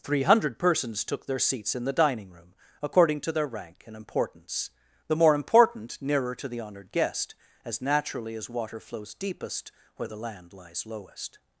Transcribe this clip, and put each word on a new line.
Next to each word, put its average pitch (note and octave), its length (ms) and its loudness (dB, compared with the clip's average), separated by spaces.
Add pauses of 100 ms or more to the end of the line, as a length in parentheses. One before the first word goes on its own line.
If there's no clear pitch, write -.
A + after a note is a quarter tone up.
Three C#3+ 200 0
hundred D#3+ 340 4
persons D#3 460 0
took - 240 -6
their C3 120 -2
seats - 360 -2
in B2 100 -4
the C3+ 80 -2
dining C3 380 2
room, F2 240 -20 (260)
according D3+ 400 4
to E3 100 -4
their D#3 140 0
rank F#2+ 400 -10
and A2 100 -14
importance: - 760 -4 (360)
the D#3 80 2
more D#3 200 8
important D3 680 4
nearer C3+ 320 0
to C3 140 -8
the A#2 120 -6
honored G2+ 320 -10
guest, - 440 -2 (280)
as A#2 200 -6
naturally C3+ 500 0
as A2 160 -8
water A2+ 300 -4
flows G#2+ 340 -10
deepest - 580 -6 (260)
where A2+ 120 -4
the G#2+ 80 -10
land G2+ 360 -10
lies F2+ 340 -12
lowest. G#2+ 500 -10 (240)